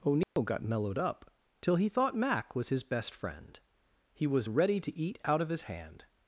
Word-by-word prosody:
"O'Neill 145 +1 +3
got 115 - -2
mellowed 105 -3 -1
up - - -2 0.3
till 175 - +4
he 190 +5 +4
thought 255 +4 +2
Mac 245 - 0
was 125 -1 -1
his 130 -1 +1
best 120 -4 -2
friend. - - -10 0.5
He 155 - -1
was 135 -6 +2
ready 195 - +4
to - - -7
eat 165 +5 -3
out 150 +1 +4
of 165 - -1
his 165 -1 -2
hand. 80 -1 -11
150 Hz, 200 wpm, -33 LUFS, 115-180 Hz, 0.5 s, till